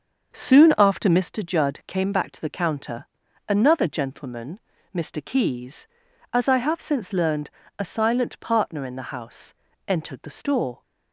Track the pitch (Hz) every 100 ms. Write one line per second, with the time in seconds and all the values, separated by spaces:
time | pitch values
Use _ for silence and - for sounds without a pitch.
0 | _ _ _ - - 269 320 - 202 190
1 | 190 170 180 - 175 170 139 143 - 190
2 | 190 190 - - 156 - 175 143 - 120
3 | - _ _ _ - 202 254 320 - -
4 | 135 - 131 120 120 202 _ _ _ 120
5 | - - - 269 190 123 123 - - _
6 | _ _ _ 247 254 262 254 330 - 277
7 | 190 185 165 151 147 _ - - 196 -
8 | 220 247 247 - - 226 - 151 131 127
9 | 127 131 113 - - _ _ _ - 180
10 | - 143 - - - 269 135 120 _ _
11 | _